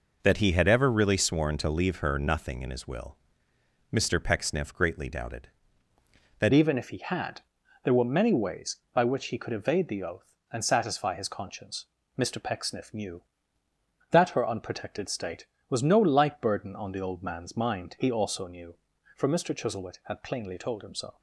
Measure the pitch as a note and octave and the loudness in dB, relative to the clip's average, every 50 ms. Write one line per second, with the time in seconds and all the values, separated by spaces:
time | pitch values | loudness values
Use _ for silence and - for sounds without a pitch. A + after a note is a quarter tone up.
0 | _ _ _ _ - G2+ F2+ - G#2+ G2 E2 F2+ E2+ F#2+ A2 B2+ C#3 C3+ A#2 G#2+ | _ _ _ _ 4 4 4 6 4 4 6 6 6 6 6 6 6 4 4 4
1 | G#2+ G2 G2+ F#2 - - F#2 D#2+ D#2 D2+ D2+ C#2+ - D#2 D#2 E2 F2+ F#2 E2+ - | 4 4 4 4 2 0 0 0 0 0 0 0 0 0 0 2 2 0 0 0
2 | - D2 C#2+ C#2 C#2+ D2+ D#2 D2 - D2 C2+ B1+ B1+ B1+ B1 B1 - - C2 A#1 | -2 -2 0 0 2 0 0 0 -2 -8 -8 -8 -8 -8 -10 -10 -10 -10 -10 -10
3 | - - - _ _ _ _ _ _ _ _ _ _ _ _ _ _ _ - A2+ | -10 -14 -16 _ _ _ _ _ _ _ _ _ _ _ _ _ _ _ -2 0
4 | - - - E2 - - F2 - - - - D2+ D2 - - - F#2 E2+ - - | 0 2 0 0 4 2 0 2 0 -4 -4 -4 -4 -6 0 0 0 0 0 -4
5 | D2 - - B1+ A#1+ A#1+ A1+ A#1 - - _ _ _ _ _ _ _ _ _ _ | -8 -6 -6 -8 -8 -8 -12 -14 -16 -20 _ _ _ _ _ _ _ _ _ _
6 | _ _ _ _ _ _ _ _ A2 G#2+ C3 D3 D#3+ D#3 C#3+ B2 A2 - G#2+ F#2 | _ _ _ _ _ _ _ _ 4 6 6 6 6 4 2 -2 -4 -8 -12 -12
7 | - - F#3 E3 - C3 - - _ _ _ _ _ _ _ _ _ C#3 B2 B2 | -6 -6 -4 -4 -4 -6 -8 -14 _ _ _ _ _ _ _ _ _ 4 4 4
8 | A#2+ A#2+ C3 E3+ A3 A#3+ G3 B2+ G2+ F2+ D#2 D2+ - - - _ _ _ _ B2+ | 4 4 2 2 4 4 4 2 2 -2 -4 -6 -10 -10 -12 _ _ _ _ 2
9 | A#2+ A#2+ C3+ B2+ - - B2+ A#2 - - B2 G#2 - - D3+ F#3 F3+ - G#2+ G2 | 2 2 0 -2 -4 -6 -8 -6 -6 -6 -6 -2 0 0 2 2 0 -2 -4 -6
10 | F#2 E2+ F2+ F#2+ _ _ _ _ _ _ - A2+ A2 - C#3 A#2+ A2 A2 F#2+ - | -6 -8 -10 -12 _ _ _ _ _ _ -8 -6 0 2 2 2 2 -2 -6 -4
11 | - G2 F#2 G2 G2 - - - G2+ F2+ - - - G2+ - - - _ _ _ | -4 -4 -4 -4 -8 -10 -10 -10 -10 -12 -12 -16 -16 -14 -14 -14 -14 _ _ _
12 | _ _ _ - B2+ - - A2 - - A2+ - - - - F#2 - - - G#2+ | _ _ _ -2 -2 -2 -2 -8 -6 -6 -6 -4 -6 -8 -8 -8 -12 -10 -10 -8
13 | G#2 F#2 E2+ F2 _ _ _ _ _ _ _ _ _ _ _ _ _ _ _ _ | -8 -8 -10 -12 _ _ _ _ _ _ _ _ _ _ _ _ _ _ _ _
14 | _ _ - E3 F3+ - - C3 A#2 - A#2 A2 - - A2+ - - - _ - | _ _ 6 6 6 6 0 -2 0 0 -4 -6 -6 -8 -8 -8 -10 -10 _ -8
15 | G2+ - - - - G2+ - - - _ _ _ _ _ C#3 A#2+ B2+ D3+ G3 A3+ | -8 -6 -8 -6 -6 -8 -8 -10 -16 _ _ _ _ _ -2 0 4 4 6 6
16 | A3 E3 C3+ C#3 D3+ D3 C#3+ _ - A2+ G#2 G2+ - G2 G2 - G#2+ F#2+ F#2+ G2 | 6 6 6 4 4 2 0 _ 0 0 0 0 -4 -10 -10 -8 -8 -6 -6 -6
17 | F#2+ F#2+ F#2 F2 G2 F2+ E2+ E2+ F2 F2 - A2 A2+ A#2+ G#2+ F#2 F2+ E2+ - _ | -4 -6 -6 -6 -8 -8 -8 -10 -12 -8 -4 -2 -2 -2 -2 -4 -8 -12 -6 _
18 | - B2+ A#2 A2 G2+ - - - F#2+ F2 F2 F2 E2+ E2+ E2+ _ _ _ _ _ | 0 0 2 0 0 -2 -2 -8 -8 -10 -10 -14 -14 -16 -16 _ _ _ _ _
19 | _ _ - - - C#3 D#3 F3 - - D3 - - A#2 G2 G2 F#2 F2+ - - | _ _ -4 -2 0 0 2 0 -2 -4 -6 -4 -4 -4 -4 -4 -8 -10 -14 -16
20 | _ - G#2 - - - C#3+ B2+ G#2+ F#2 F2+ - - C3 A#2 G2+ G#2+ G2 F#2 - | _ -10 -10 -10 -8 -8 -8 -6 -6 -8 -10 -8 -6 -6 -6 -6 -10 -12 -12 -12
21 | - - _ _ | -12 -12 _ _